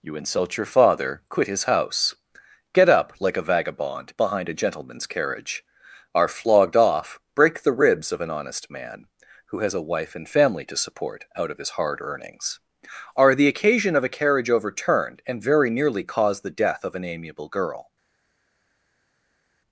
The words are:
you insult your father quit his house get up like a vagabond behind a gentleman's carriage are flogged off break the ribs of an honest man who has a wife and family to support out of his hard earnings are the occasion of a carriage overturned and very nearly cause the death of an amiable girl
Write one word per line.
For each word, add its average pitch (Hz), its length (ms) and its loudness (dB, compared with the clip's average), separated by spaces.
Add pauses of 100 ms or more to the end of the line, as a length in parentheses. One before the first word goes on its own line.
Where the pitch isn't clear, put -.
you 78 120 -10
insult 82 420 -4
your 107 80 -4
father 80 640 4
quit - 180 0
his 98 180 -4
house - 500 -2 (580)
get 185 160 6
up 95 300 4
like 95 180 0
a 90 60 -2
vagabond 78 720 -2
behind 95 320 -2
a 82 60 -6
gentleman's 76 540 -6
carriage - 560 -6 (500)
are 85 140 4
flogged 101 480 4
off 92 420 2 (160)
break 160 300 2
the 143 80 4
ribs 110 400 2
of 82 80 -6
an 82 100 -6
honest 73 400 -8
man 62 380 -14 (380)
who 98 120 -8
has 98 160 -2
a 85 80 -4
wife 80 320 -4
and 82 140 -14
family 120 380 2
to 73 100 -10
support - 480 -8 (100)
out 82 160 -6
of 71 80 -12
his 71 120 -10
hard 76 300 -4
earnings - 600 -12 (560)
are 135 180 6
the 143 140 4
occasion 202 480 2
of 127 80 2
a 127 40 -4
carriage 139 400 0
overturned 107 760 0
and 120 160 -8
very 139 260 2
nearly 117 360 0
cause 104 380 0
the 95 80 -8
death 101 340 -2
of 92 100 -6
an 92 80 -8
amiable 82 460 -10
girl 80 420 -6 (1800)